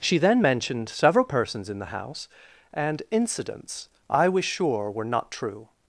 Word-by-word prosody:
She 180 Hz, -, +3 dB
then 220 Hz, +8 st, +5 dB
mentioned 120 Hz, -, +1 dB
several 170 Hz, +13 st, +5 dB
persons 105 Hz, -, -3 dB
in 100 Hz, -, -7 dB
the 100 Hz, -, -8 dB
house -, -, -9 dB, 0.5 s
and 150 Hz, 0 st, -2 dB
incidents 235 Hz, -, -3 dB, 0.2 s
I 170 Hz, -, +5 dB
was 185 Hz, -1 st, +2 dB
sure 105 Hz, -, -1 dB
were 110 Hz, +1 st, -6 dB
not 115 Hz, 0 st, -2 dB
true. -, -, -8 dB
150 Hz, 165 wpm, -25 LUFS, 115-190 Hz, 0.5 s, then